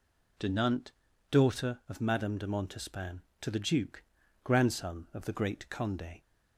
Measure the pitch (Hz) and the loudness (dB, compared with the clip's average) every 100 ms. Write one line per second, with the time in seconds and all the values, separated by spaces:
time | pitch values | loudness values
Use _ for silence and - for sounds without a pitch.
0 | _ _ _ _ 104 95 120 123 - _ | _ _ _ _ 0 2 2 2 -4 _
1 | _ _ _ 139 131 - 123 123 - - | _ _ _ 6 6 2 -4 -6 -12 -2
2 | 110 113 104 104 98 104 98 104 - 101 | 0 2 0 -4 -2 -2 -4 -8 -10 -8
3 | 92 90 _ _ - 107 104 160 98 - | -8 -10 _ _ -4 -2 0 0 0 -10
4 | _ _ _ _ - 123 123 - 92 85 | _ _ _ _ 2 4 4 2 -6 -8
5 | 85 104 101 104 101 - - - 113 90 | -10 -10 -8 -2 -2 -2 -10 -6 -4 -4
6 | 82 85 _ _ _ | -8 -14 _ _ _